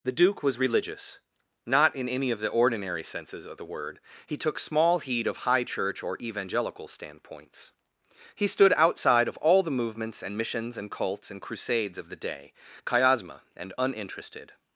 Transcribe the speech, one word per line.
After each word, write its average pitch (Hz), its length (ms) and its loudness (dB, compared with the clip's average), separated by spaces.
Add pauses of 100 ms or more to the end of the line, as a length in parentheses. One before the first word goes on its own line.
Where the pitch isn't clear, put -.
The 127 80 0
Duke 175 300 4
was 135 160 2
religious. 113 600 0 (440)
Not 143 320 2
in 127 140 -4
any 127 220 0
of 107 80 -2
the 107 100 -2
ordinary 104 540 2
senses 82 420 -10
of 80 120 -12
the 85 140 -10
word; 76 280 -8 (260)
he 151 100 -4
took 147 220 -2
small 165 400 2
heed 120 300 -2
of 101 180 -4
High 127 180 4
Church 98 380 -4
or 92 180 -4
Evangelical 101 680 -4
standpoints, 76 840 -16 (640)
he 208 140 0
stood 196 260 6
outside 131 540 4
of 110 100 -6
all 180 240 6
the 160 160 0
movements 113 460 -4
and 98 120 -6
missions 117 400 -4
and 104 140 -8
cults 101 400 -2
and 98 100 -10
crusades 107 600 -4
of 85 100 -12
the 87 60 -10
day, 71 360 -8 (320)
chiasma 120 580 2 (140)
and 92 220 -8
uninterested. 101 760 -6 (220)